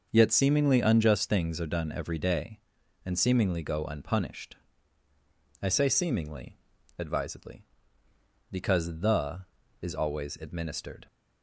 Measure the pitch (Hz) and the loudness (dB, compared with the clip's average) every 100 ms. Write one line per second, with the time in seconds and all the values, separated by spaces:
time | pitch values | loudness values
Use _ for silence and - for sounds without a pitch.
0 | _ 110 110 - 139 147 147 127 101 113 | _ 6 6 4 4 4 4 4 6 6
1 | 110 107 - 101 82 82 82 85 80 80 | 6 2 2 0 0 -2 -2 -2 -2 -4
2 | 80 82 90 82 - - _ _ _ _ | -4 -2 0 0 -4 -16 _ _ _ _
3 | 92 90 123 127 98 85 78 78 76 76 | -6 -2 2 2 2 0 -2 -4 -4 -8
4 | - 110 85 - - - _ _ _ _ | -2 -2 -2 -8 -18 -20 _ _ _ _
5 | _ _ _ _ _ _ 98 - 139 - | _ _ _ _ _ _ -2 2 2 0
6 | 175 110 76 73 - - _ _ _ - | 0 -2 -4 -10 -12 -18 _ _ _ -10
7 | 82 73 71 - - 60 _ _ _ _ | -4 -2 -4 -10 -16 -18 _ _ _ _
8 | _ _ _ _ _ 95 - 92 85 80 | _ _ _ _ _ -6 0 0 0 -2
9 | 104 98 71 85 92 _ _ _ 90 76 | 0 0 -2 -8 -14 _ _ _ -8 -2
10 | 78 76 73 - 80 85 82 76 - 65 | -2 -2 -6 -8 -10 -6 -6 -6 -12 -16
11 | - _ _ _ | -20 _ _ _